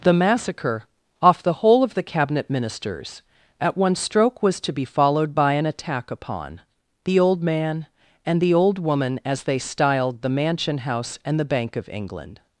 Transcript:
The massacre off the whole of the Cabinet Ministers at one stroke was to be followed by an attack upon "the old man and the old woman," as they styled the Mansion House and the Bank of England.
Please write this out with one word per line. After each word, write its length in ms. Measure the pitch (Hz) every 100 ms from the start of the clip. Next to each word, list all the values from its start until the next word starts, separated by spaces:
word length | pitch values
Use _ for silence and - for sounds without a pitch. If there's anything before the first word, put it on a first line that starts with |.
The 100 | 185
massacre 720 | 175 185 233 - - 135 110 - _ _ _
off 220 | 180 175
the 100 | 180
whole 300 | 165 220 247
of 100 | 254
the 80 | -
Cabinet 480 | - 165 143 147 -
Ministers 720 | 135 113 - 107 80 - - _ _ _ _
at 180 | 175 180
one 180 | 190
stroke 460 | 185 - 214 233 -
was 180 | 202 180
to 120 | -
be 100 | 139
followed 520 | 131 - 143 147 156
by 180 | 147 143
an 140 | 143 156
attack 420 | - - 131 -
upon 520 | - - 95 71 87 _ _ _ _
"the 140 | - 185
old 240 | 180 185
man 420 | 170 156 156 160 156 _ _ _
and 160 | - 170
the 120 | 180
old 260 | 170 190 196
woman," 400 | 160 143 127 131
as 200 | 135 135
they 160 | - 131
styled 640 | - - 143 135 127 120
the 60 | 131
Mansion 500 | 135 156 165 - 147
House 400 | 131 120 120 -
and 160 | 143 156
the 60 |
Bank 300 | 143 135 117
of 120 | 120 -
England. 540 | 104 95 90 71 104 _ _